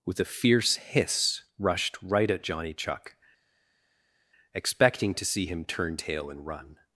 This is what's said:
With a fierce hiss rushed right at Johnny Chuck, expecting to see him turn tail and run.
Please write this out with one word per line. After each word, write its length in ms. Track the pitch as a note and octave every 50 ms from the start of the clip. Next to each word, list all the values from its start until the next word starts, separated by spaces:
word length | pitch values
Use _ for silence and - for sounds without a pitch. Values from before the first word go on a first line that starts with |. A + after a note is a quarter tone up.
| _
With 160 | - E2+ -
a 60 | F#2
fierce 520 | - - - - A#2+ A#2 A#2+ A2+ - -
hiss 640 | - - - - C3+ G2 - - - - - - - - _ _ -
rushed 380 | G2 F#2+ F2 - - - - -
right 300 | - F#2 G2+ G#2 A2 G#2
at 100 | G2 E2+
Johnny 320 | - - F2 D#2+ E2 E2 D#2+
Chuck, 420 | - - - C#2 - _ - - _ _ - _ _ _ _ _ _ _ _ _ _ _ _ _ _ _ _ _ _ _ _ _ _ _ _ _
expecting 600 | F#2+ - - - _ C3 B2 - - A2+ G2+ F2+
to 80 | - G2
see 220 | - - G#2 F#2
him 180 | D#2+ F2 E2+ E2
turn 340 | - - - F2+ E2 D#2+
tail 360 | D#2 - - D#2 D2+ D2 C#2+
and 140 | C#2+ C#2+ C#2+
run. 320 | D#2 D#2 D2 C2+ C#2+ D2+ _ _ _ _